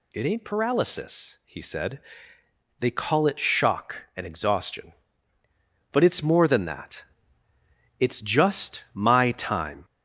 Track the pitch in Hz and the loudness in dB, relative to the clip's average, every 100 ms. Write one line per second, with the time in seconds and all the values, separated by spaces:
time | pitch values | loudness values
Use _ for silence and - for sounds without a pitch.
0 | _ 104 131 226 - 208 226 240 - - | _ -6 -4 -4 -4 -4 0 0 -2 -4
1 | 65 - - - _ 87 - 80 87 135 | -6 -8 -8 -12 _ -10 -6 -4 -4 -6
2 | - - - _ _ _ _ _ 123 - | -18 -20 -20 _ _ _ _ _ -4 -2
3 | - 156 151 - - - 123 95 - - | -2 2 2 0 -2 2 2 0 -8 -18
4 | - - 87 80 104 98 - - - _ | -14 -12 -10 -2 0 0 -2 -10 -16 _
5 | _ _ _ _ _ _ _ _ _ 139 | _ _ _ _ _ _ _ _ _ 4
6 | 175 - 151 165 160 123 85 69 - - | 4 4 2 4 4 2 0 -8 -12 -18
7 | - _ _ _ _ _ _ _ _ _ | -20 _ _ _ _ _ _ _ _ _
8 | 127 - 104 113 190 190 - - - 98 | -2 -2 0 2 2 2 -4 -6 -14 0
9 | 107 123 123 117 - 98 76 71 76 _ | 4 6 4 0 -4 -4 -4 -10 -20 _